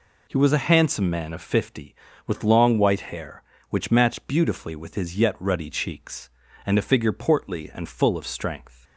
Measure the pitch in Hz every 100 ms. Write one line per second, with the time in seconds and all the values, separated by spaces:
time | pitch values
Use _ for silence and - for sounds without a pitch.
0 | _ _ _ 131 139 143 - 165 156 -
1 | 92 85 80 80 - 117 - - 71 _
2 | - - - 107 107 113 120 110 101 101
3 | - 85 73 - _ _ _ 101 - 117
4 | 120 - - 143 139 - - 78 80 -
5 | 87 90 110 - 95 87 76 - - 76
6 | - - - _ _ - - 104 - 131
7 | 113 - - 151 - 85 76 - 85 -
8 | 131 85 - - 87 73 - - _